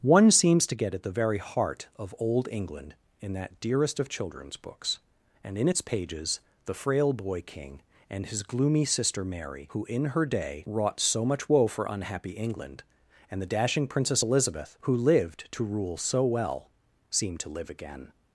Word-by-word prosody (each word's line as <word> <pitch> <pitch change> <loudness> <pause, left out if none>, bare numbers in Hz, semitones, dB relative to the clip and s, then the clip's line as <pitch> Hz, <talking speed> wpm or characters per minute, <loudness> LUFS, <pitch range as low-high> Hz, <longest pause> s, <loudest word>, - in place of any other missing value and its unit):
One 180 - +10
seems 170 -4 +8
to - - -4
get 110 -5 -3
at 95 - -9
the 100 - -5
very 110 +1 0
heart 95 - -3
of 100 -4 -11
old 115 +2 0
England 75 -9 -9 0.2
in 100 -2 -8
that 95 -1 -9
dearest 140 +6 0
of 140 -1 -1
children's 70 - -8
books, - - -4 0.5
and 100 +1 -9
in 165 - +4
its 180 -1 +3
pages 85 -7 -3 0.2
the - - -6
frail 140 +1 +2
boy 95 -7 -5
king, 70 0 -15 0.3
and 95 0 -7
his 105 -2 -4
gloomy 145 +7 +2
sister 115 -8 +1
Mary 75 -6 -9
who 105 -1 -6
in 120 +7 -2
her 160 +3 +1
day 75 - -4
wrought 105 -1 -2
so 115 0 +3
much 140 +2 -1
woe 150 - +7
for 110 -1 -3
unhappy 95 -2 -7
England, 105 -12 -8 0.5
and 95 - -6
the 95 - -8
dashing 125 +6 +1
Princess 135 -1 +2
Elizabeth 125 +1 +1
who 135 - +1
lived 120 - +3
to - - -4
rule 100 -5 -4
so 130 - +1
well, 115 - -2 0.4
seem 85 - 0
to - - -7
live - - -9
again. 70 -3 -14
110 Hz, 185 wpm, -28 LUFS, 90-130 Hz, 0.5 s, One